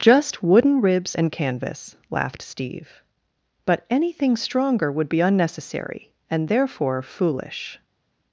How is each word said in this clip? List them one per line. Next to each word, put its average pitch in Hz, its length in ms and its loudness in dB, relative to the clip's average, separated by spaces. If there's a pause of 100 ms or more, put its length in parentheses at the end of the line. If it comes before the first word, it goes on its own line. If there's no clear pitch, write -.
"Just 262 400 4
wooden 247 400 4
ribs 185 340 0
and 165 160 0
canvas," 135 680 -6 (120)
laughed - 320 -4
Steve; - 600 -12 (640)
"but 175 240 0
anything 277 480 0
stronger 240 560 0
would 151 160 -2
be 160 100 0
unnecessary, - 960 -2 (180)
and 160 160 0
therefore 156 560 -2
foolish." - 800 -6 (520)